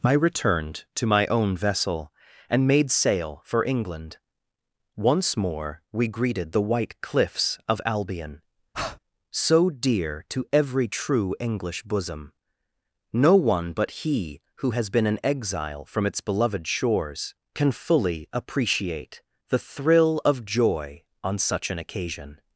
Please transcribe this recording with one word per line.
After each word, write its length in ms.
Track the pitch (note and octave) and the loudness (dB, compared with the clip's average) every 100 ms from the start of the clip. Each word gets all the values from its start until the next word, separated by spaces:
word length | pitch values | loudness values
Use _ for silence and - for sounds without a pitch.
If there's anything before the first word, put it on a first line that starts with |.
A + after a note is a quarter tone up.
I 100 | B2 | 4
returned 720 | C#3+ E3 - A2 E2+ D#2 - - | 4 2 2 2 2 0 -10 -10
to 100 | - | -4
my 220 | A2+ G#2 G#2 | 2 4 4
own 280 | A#2 G#2 | 2 2
vessel, 560 | F2+ G2+ F#2+ - E2 D#2 _ - - _ | 2 0 0 -2 -4 -6 _ -20 -20 _
and 160 | B2+ | 2
made 240 | C3 C#3+ C#3+ | 4 4 2
sail 520 | - B2+ F#2+ D#2 D2+ | 2 2 2 -2 -8
for 180 | - A#2 | -2 0
England: 540 | B2 B2+ F#2+ D#2+ D#2+ - _ _ _ _ _ _ _ - | 0 -2 -4 -6 -10 -16 _ _ _ _ _ _ _ 0
once 400 | G#2+ D#3+ F#3 - | 2 2 0 -2
more 460 | F#2+ D#2 D2+ D2+ _ | -2 -2 -6 -10 _
we 160 | G#2+ A#2 | -2 -2
greeted 460 | A2 B2 G2+ E2 | 0 -2 -2 0
the 140 | G#2+ G#2 | 0 2
white 320 | A#2 A2 - | 0 -2 -8
cliffs 580 | - C#3+ G#2+ - - - - | -2 0 0 0 -4 -4 -4
of 120 | A2 | -2
Albion, 560 | A2+ G#2+ F#2+ F2 D#2 D2 _ _ _ - - - _ _ _ | 0 -2 -2 -6 -8 -12 _ _ _ -8 -8 -10 _ _ _
so 400 | - - D#3+ F3+ | -6 2 4 4
dear 560 | C3+ C3 G#2+ D#2 D2+ - | 2 0 0 -2 -6 -8
to 160 | C3 - | -8 2
every 360 | D3 C#3+ C3 A2+ | 2 2 0 -2
true 480 | - - C3 F#2+ - | -4 0 0 0 -2
English 440 | A#2+ G#2+ F2 - | -4 -4 -4 -8
bosom. 500 | G2+ G#2 F2 D#2 D2 _ _ _ _ _ _ _ _ | -4 -4 -2 -8 -12 _ _ _ _ _ _ _ _
No 240 | A#2 C#3+ G3 | 4 6 6
one 380 | C3 F2+ E2+ | 6 0 -2
but 300 | E2+ G#2+ - | -2 -2 -2
he 380 | D#3 C3+ D#2+ D2 _ - | -2 -2 -4 -10 _ -6
who 160 | C3 | -2
has 180 | A2+ G#2 | -2 0
been 160 | A#2 G#2+ | 2 2
an 140 | G#2+ | 0
exile 640 | C3+ C#3+ G2+ F#2 D2+ D2 D2+ | -2 -4 -4 -6 -6 -8 -6
from 180 | - | -2
its 160 | G2+ - | -2 -2
beloved 460 | - G2 A#2 G2+ D#2+ | -4 0 0 -2 -4
shores 720 | - B2 G#2 D2+ C#2+ - _ _ | -2 0 0 -2 -8 -12 _ _
can 160 | - D3 | 0 0
fully 580 | - - D#3+ F#2 D#2+ D2+ | 0 0 2 2 -2 -6
appreciate 880 | - - C#3+ A#2+ - F#2+ D#2+ C2 - _ _ _ | -8 -4 -2 0 -2 -2 -6 -10 -20 _ _ _
the 80 | B2+ | -4
thrill 640 | - - C#3+ E3 D#3+ D#3 | -2 -4 4 6 6 2
of 220 | - C3+ G2+ | 0 0 -2
joy 560 | A2 A2+ E2 C#2+ D2+ _ _ | 2 2 2 -6 -12 _ _
on 140 | G2 G2+ | -4 -2
such 340 | - F2 - | -2 -4 -4
an 80 | E2+ | -6
occasion. 640 | E2 G#2+ F2 D#2 C#2+ C#2+ _ | -6 -6 -6 -6 -12 -18 _